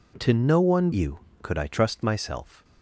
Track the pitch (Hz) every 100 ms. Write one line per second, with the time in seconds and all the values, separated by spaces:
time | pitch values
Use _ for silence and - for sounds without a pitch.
0 | _ - - 117 131 165 180 180 180 101
1 | 76 71 - _ - 80 73 - 110 -
2 | 113 107 - 65 - - _ _